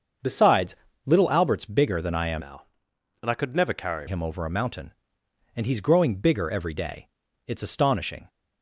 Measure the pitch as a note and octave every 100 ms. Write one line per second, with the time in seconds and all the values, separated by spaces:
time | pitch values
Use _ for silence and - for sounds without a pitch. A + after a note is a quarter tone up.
0 | _ _ C3 - G3+ G#2+ F#2 - _ _
1 | - F3 F#3 D3+ E3+ F#2+ - G#2+ C#3 F2
2 | F2 E2 E2 D#2+ C#2+ C#2 _ _ _ _
3 | _ _ A#2 A#2 C3+ C#3+ F3+ - F2+ D#2+
4 | D2 F#2 E2 D#2 D#2+ F#2 B2 - C#2 _
5 | _ _ _ _ _ - A2 A#2 A#2 F3
6 | D#3 G2 D#3 B2 E2 G2+ E2+ D#2+ D#2+ -
7 | - _ _ _ - A#2 G2 - C#3 A2
8 | - - - _ _ _